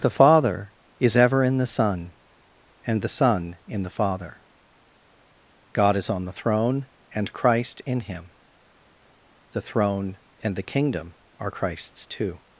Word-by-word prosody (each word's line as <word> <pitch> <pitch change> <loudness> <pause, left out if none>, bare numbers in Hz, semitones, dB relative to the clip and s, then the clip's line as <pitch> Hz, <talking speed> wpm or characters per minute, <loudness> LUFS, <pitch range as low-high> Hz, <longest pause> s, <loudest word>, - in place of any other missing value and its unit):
The 130 - +3
Father 135 -8 +5 0.3
is 120 -2 +5
ever 125 +2 +6
in 130 +1 +2
the 130 -1 +1
Son, 95 -8 +2 0.7
and 110 -2 -2
the - - +3
Son 95 - +2
in 100 -3 -5
the 90 - -8
Father. 95 -3 -4 1.3
God 100 -1 +3
is 95 - +1
on 90 -2 -2
the 90 0 -10
throne 120 +5 0 0.3
and 105 -1 -4
Christ 120 0 +2
in 125 -2 -4
Him: 90 -5 -12 1.2
the - - -4
throne 100 -2 -2 0.2
and 105 -4 -4
the 95 - -7
kingdom 100 - -2 0.2
are - - -5
Christ's - - -1
too. - - -6
105 Hz, 145 wpm, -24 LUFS, 95-125 Hz, 1.3 s, ever